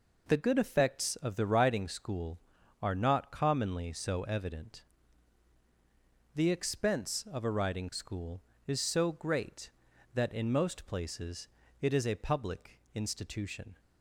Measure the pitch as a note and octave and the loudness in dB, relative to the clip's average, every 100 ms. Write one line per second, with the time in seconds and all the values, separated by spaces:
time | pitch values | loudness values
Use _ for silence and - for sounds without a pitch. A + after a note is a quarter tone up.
0 | _ _ - D3+ A#3 C4 - - C3+ - | _ _ 2 2 4 2 4 4 4 2
1 | - - B2+ F#2+ G2+ A2 C3 A2+ F#2 - | -4 -2 -4 0 4 6 6 4 -4 -6
2 | - F#2 E2 E2+ _ _ _ _ G#2 F#2 | -4 -4 -4 -8 _ _ _ _ -2 2
3 | B2 C#3 - - D3+ D3 G2+ F2+ E2+ E2 | 4 2 0 0 2 2 0 -2 -4 -6
4 | - F2+ G2 G#2+ F#2 D#2 D#2 - _ _ | -2 -2 -2 -2 -4 -6 -10 -18 _ _
5 | _ _ _ _ _ _ _ _ _ _ | _ _ _ _ _ _ _ _ _ _
6 | _ _ _ D3 D#3+ F3+ - - G#3 E3+ | _ _ _ 0 2 2 -4 0 0 0
7 | - - G#3+ C#3 A2+ G#2+ F#2+ F2+ F#2 - | -2 -6 -4 -2 2 2 2 0 -4 -6
8 | - F#2 E2+ F2 _ _ - C3+ - E3 | -6 -6 -6 -8 _ _ -4 -2 0 2
9 | E3+ D#3+ D#3 D3+ - - - _ _ _ | 0 0 0 0 -2 -12 -18 _ _ _
10 | - B2 A#2+ A2 A2+ C3+ F3 - - G2 | -6 -2 0 0 2 2 2 -2 -6 -4
11 | E2 - E2+ F2 - _ - _ C#3 C#3 | -4 -6 -8 -8 -14 _ -20 _ 0 2
12 | A#2+ G#2+ - D3+ A#2 - - - _ A2 | 0 -2 0 0 0 -6 -10 -20 _ -4
13 | G#2+ - F#2+ - G2+ - G#2 F2+ _ _ | -4 -4 -8 -6 -6 -8 -12 -16 _ _